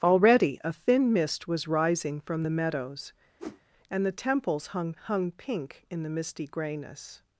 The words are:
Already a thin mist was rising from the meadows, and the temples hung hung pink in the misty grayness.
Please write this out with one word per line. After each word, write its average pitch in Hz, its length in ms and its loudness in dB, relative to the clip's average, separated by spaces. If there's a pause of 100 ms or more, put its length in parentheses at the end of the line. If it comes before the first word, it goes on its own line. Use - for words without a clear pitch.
Already 185 600 6
a 165 100 -2
thin 247 400 2
mist 165 340 0
was 165 200 -2
rising 156 520 0
from 160 240 -4
the 156 80 0
meadows, 151 640 -4 (760)
and 196 160 0
the 190 60 0
temples 196 560 -2
hung 165 260 -4
hung 185 380 -2
pink - 580 -8
in 165 140 -6
the 156 60 -6
misty 160 360 -6
grayness. 151 800 -8 (160)